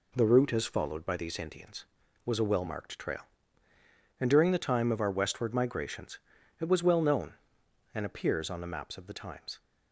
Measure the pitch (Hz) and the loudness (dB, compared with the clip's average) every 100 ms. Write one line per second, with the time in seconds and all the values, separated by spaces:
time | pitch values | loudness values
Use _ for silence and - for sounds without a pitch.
0 | _ 123 110 123 139 113 - 104 76 78 | _ 2 8 8 6 0 -2 -2 -2 -4
1 | 87 87 85 - 80 71 - - - _ | -4 -4 -4 -6 -8 -12 -18 -18 -20 _
2 | _ _ - 113 104 98 90 76 - - | _ _ -4 0 2 0 0 -8 -10 -10
3 | - - - _ _ _ _ _ _ _ | -8 -8 -12 _ _ _ _ _ _ _
4 | _ _ 123 143 175 180 - 120 117 110 | _ _ 4 4 4 0 0 0 2 0
5 | 104 95 98 - 117 123 123 82 73 - | 0 0 -2 -2 -2 0 -2 -4 -6 -10
6 | - - _ _ _ _ 165 180 175 170 | -14 -18 _ _ _ _ -2 2 4 4
7 | 151 135 73 - _ _ _ _ _ 113 | 4 2 -2 -12 _ _ _ _ _ -6
8 | 104 - 165 87 80 87 87 80 71 - | -6 -2 0 0 -2 -6 -6 -8 -10 -14
9 | 90 - 98 73 - - _ _ _ | -14 -12 -12 -12 -14 -18 _ _ _